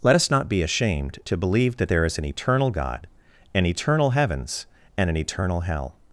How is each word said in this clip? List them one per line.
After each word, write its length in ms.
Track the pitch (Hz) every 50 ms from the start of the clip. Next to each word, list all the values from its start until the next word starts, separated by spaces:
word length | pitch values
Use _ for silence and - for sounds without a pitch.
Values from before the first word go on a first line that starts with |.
| -
Let 140 | 123 139
us 160 | 170 - -
not 160 | 143 135 -
be 160 | - 107 92 80
ashamed 560 | - - - 123 107 87 73 71 69 - - -
to 140 | - 98
believe 400 | 87 98 92 95 117 123 123 120
that 120 | - 92
there 180 | - 90 82 82
is 120 | 82 -
an 80 | - 78
eternal 440 | 73 69 - - - 127 135 135 131
God 380 | 90 78 67 64 62 64 - - _ - _ - _ _ - _ -
an 120 | 98 90
eternal 440 | 87 85 - - - 151 156 147 135
heavens 540 | 123 143 147 110 76 67 64 - - - - - _ _ _ _ _
and 120 | - 95 87
an 60 | 80
eternal 440 | 80 78 - - - 95 90 87 87
hell. 340 | 85 90 80 76 67 - - _ - -